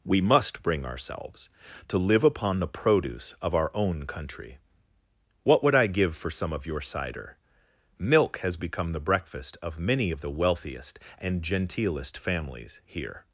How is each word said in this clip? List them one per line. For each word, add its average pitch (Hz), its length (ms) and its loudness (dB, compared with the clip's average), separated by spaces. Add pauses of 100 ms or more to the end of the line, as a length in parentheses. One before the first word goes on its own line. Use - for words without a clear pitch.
We 95 180 4
must 117 420 4
bring 78 220 0
ourselves - 640 -10 (380)
to 104 100 0
live 104 260 4
upon 101 360 4
the 85 80 0
produce 73 760 0
of 82 120 -2
our 80 200 2
own 87 340 -2
country. 67 500 -12 (840)
What 143 200 6
would 139 120 4
I 123 120 6
give 92 280 2
for - 160 -6
some 80 220 -4
of 71 120 -8
your 78 160 -6
cider? - 560 -8 (640)
Milk 139 400 4
has 90 180 -2
become 82 360 -4
the 78 60 -4
breakfast 76 600 -2
of 80 180 -8
many 107 320 0
of 71 120 -4
the 73 80 -6
wealthiest 76 680 -2 (200)
and 92 240 -2
genteelest 92 760 -2
families 69 680 -6
here." 57 480 -10